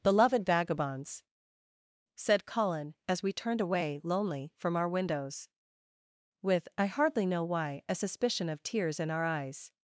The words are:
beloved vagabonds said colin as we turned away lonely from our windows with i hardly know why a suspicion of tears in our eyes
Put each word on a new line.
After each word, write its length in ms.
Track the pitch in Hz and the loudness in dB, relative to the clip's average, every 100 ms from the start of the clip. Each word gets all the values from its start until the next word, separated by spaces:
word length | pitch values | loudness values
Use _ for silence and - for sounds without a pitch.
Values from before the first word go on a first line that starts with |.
beloved 400 | 196 202 247 240 185 | 6 6 6 4 2
vagabonds 720 | 170 175 156 143 135 139 - _ _ _ _ _ _ _ _ _ - | 2 2 -2 -2 -4 -10 -14 _ _ _ _ _ _ _ _ _ -6
said 300 | - 202 - | 2 2 2
colin 480 | 233 202 160 147 - - | 0 2 0 -6 -10 -4
as 140 | 185 | -2
we 100 | 196 | -2
turned 300 | - 233 233 | -2 -2 0
away 400 | 180 180 156 143 | 0 0 0 -4
lonely 500 | 165 185 202 143 143 | -2 0 0 -4 -8
from 200 | _ 175 | _ -2
our 140 | 170 170 | 0 0
windows 580 | 180 185 147 139 - - _ _ _ _ _ _ _ _ _ | 0 0 -2 -4 -10 -16 _ _ _ _ _ _ _ _ _
with 260 | 190 180 - | 2 2 0
i 120 | - 196 | -2 -2
hardly 400 | 269 302 269 185 | 2 2 2 2
know 160 | 175 | 0
why 400 | 170 170 151 139 - | 0 -2 -2 -6 -6
a 60 | |
suspicion 540 | 185 196 - 240 - 165 | -4 -4 -2 -2 0 -4
of 140 | 156 | -4
tears 380 | - 226 165 151 | -4 -2 -2 -2
in 100 | 160 | -2
our 140 | 160 | -2
eyes 480 | 165 156 135 135 - _ | -2 -2 -6 -10 -18 _